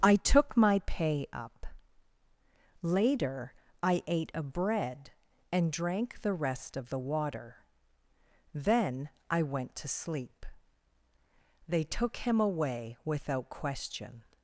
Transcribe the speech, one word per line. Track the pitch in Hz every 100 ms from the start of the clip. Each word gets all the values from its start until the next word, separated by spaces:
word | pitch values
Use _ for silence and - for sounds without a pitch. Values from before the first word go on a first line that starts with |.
"I | 202
took | 202 - 277 294 -
my | 214 202 -
pay | - 160 147 139
up. | 131 117 - - - - - _ _ _ _ _ _ _ -
Later | 170 180 233 277 135 135 123 - _ _
I | 185 180 -
ate | 170 -
a | 160
bread | 143 170 190 220 127 131 139 - _ _ _
and | 180 165
drank | 160 175 185 240 -
the | 208
rest | 180 143 127 - -
of | 123
the | 135
water. | 131 151 151 123 117 113 _ _ _ _ _ _ _ _ _
Then | 151 139 233 165 127 147 _ _
I | 170
went | 151 139 127
to | - -
sleep. | - - 156 123 _ - - _ _ _ _ _ _ _ _ _ _ -
They | 165
took | 156 - 233 -
him | 240 226
away | 208 170 147 120 117 120
without | 156 147 - 135 -
question. | - 143 135 - - 107 117 - _